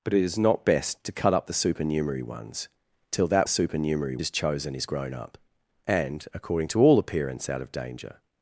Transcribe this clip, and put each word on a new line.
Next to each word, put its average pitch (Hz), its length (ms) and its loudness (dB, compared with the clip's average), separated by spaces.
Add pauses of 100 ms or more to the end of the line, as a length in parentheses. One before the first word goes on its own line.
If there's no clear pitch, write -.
But 101 100 -2
it 98 100 4
is 90 140 -2
not 110 280 2
best - 380 2
to - 80 -8
cut 98 220 2
up - 140 0
the - 60 -8
supernumerary 76 680 0
ones 57 440 -12 (440)
till 95 160 2
that 98 220 4
supernumerary 76 720 0
is 80 100 -4
chosen 73 440 -4
is 65 100 -6
grown 67 320 -6
up, 58 220 -12 (500)
and, 76 380 -2 (100)
according 80 340 -2
to 107 120 0
all 143 180 10
appearance, 69 500 -4
out 65 140 -4
of 65 80 -12
danger. 62 460 -10 (240)